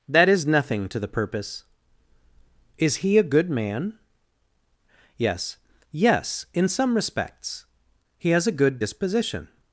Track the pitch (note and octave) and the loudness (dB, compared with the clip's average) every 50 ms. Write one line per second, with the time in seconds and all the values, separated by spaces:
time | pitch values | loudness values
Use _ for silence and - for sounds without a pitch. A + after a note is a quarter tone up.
0 | _ - C3+ E3 F3 F#3 G3 F#3 C#3+ D3 D#3 D3+ C3 - A#2 G#2 G2 F#2+ - A2+ | _ 2 4 6 6 6 6 4 4 2 2 2 2 0 -2 -2 -2 -4 -4 -4
1 | G2+ - - A#2 G#2 G2 - G#2+ G2+ - - - _ _ _ _ _ _ _ _ | -4 -2 -2 -4 -4 -2 -4 -8 -8 -8 -14 -16 _ _ _ _ _ _ _ _
2 | _ _ _ _ _ _ _ - - _ _ _ _ _ _ - D#3+ D3+ - - | _ _ _ _ _ _ _ -20 -20 _ _ _ _ _ _ -2 0 0 0 0
3 | - F#3+ G3+ G#3+ G#3 D3 C3 D3+ F3+ F3+ D3 A#2 G#2+ G2+ G2+ A#2+ E3+ G#3+ A3 _ | 0 4 4 4 4 4 2 2 2 2 -2 -2 -2 -2 -4 -4 -6 -6 -8 _
4 | _ _ _ _ _ _ _ _ _ _ _ _ _ _ _ _ _ _ _ _ | _ _ _ _ _ _ _ _ _ _ _ _ _ _ _ _ _ _ _ _
5 | _ _ _ - A#2 G#2 F2 F2 - - - _ _ _ _ _ _ _ - D3+ | _ _ _ -2 -2 -2 -2 -4 -8 -12 -12 _ _ _ _ _ _ _ -2 2
6 | G3 A#3+ F#3 F2+ - - - - - _ - F3 F3+ F#3+ - - C4+ B3+ A#3 G#3+ | 2 2 2 2 -2 -6 -10 -10 -12 _ -2 0 0 0 0 0 0 0 0 -2
7 | - - _ - F2+ - _ _ - - - - - _ _ _ _ _ _ _ | -2 -4 _ -6 -6 -6 _ _ -14 -12 -12 -14 -18 _ _ _ _ _ _ _
8 | _ _ _ _ - E3+ E3 E3+ E3 A3+ F3 C3+ C#3 C3+ C3+ A#2+ A2 - - _ | _ _ _ _ -2 0 0 2 0 -2 2 2 2 2 2 0 -6 -6 -4 _
9 | G3+ F3+ F#3+ A#3 A3+ - - E2+ C#2+ _ _ _ _ _ | -6 -2 -2 -2 -2 -2 -8 -10 -12 _ _ _ _ _